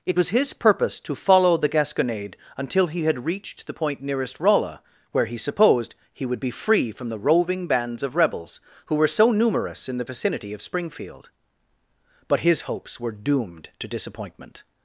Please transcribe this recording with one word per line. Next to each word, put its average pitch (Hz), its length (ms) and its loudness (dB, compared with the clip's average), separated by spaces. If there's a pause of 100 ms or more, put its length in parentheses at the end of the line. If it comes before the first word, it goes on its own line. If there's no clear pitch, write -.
It 180 140 0
was 175 120 2
his 262 240 0
purpose 185 480 2
to 143 140 -6
follow 185 420 4
the 147 120 0
Gasconade 123 680 -2 (200)
until 170 300 0
he 160 160 -4
had 139 220 0
reached - 420 -6
the 151 60 -8
point 147 320 -4
nearest 135 360 -4
Rolla, 147 420 2 (320)
where 127 120 2
he 110 140 -4
supposed 143 560 4 (180)
he - 140 -6
would 120 140 -4
be 127 100 -2
free 147 420 0
from 120 160 -10
the 113 100 -6
roving 170 480 2
bands 120 360 -2
of 131 120 -4
rebels, 110 460 -2 (260)
who 156 100 0
were 151 120 4
so 220 220 6
numerous 170 580 0
in 123 80 -6
the 123 80 -4
vicinity 120 480 -4
of 104 100 -8
Springfield. 110 680 -8 (1000)
But 143 120 2
his 165 220 4
hopes - 380 -6
were 117 120 -4
doomed 104 680 -2
to 110 100 -10
disappointment. 104 760 -8 (220)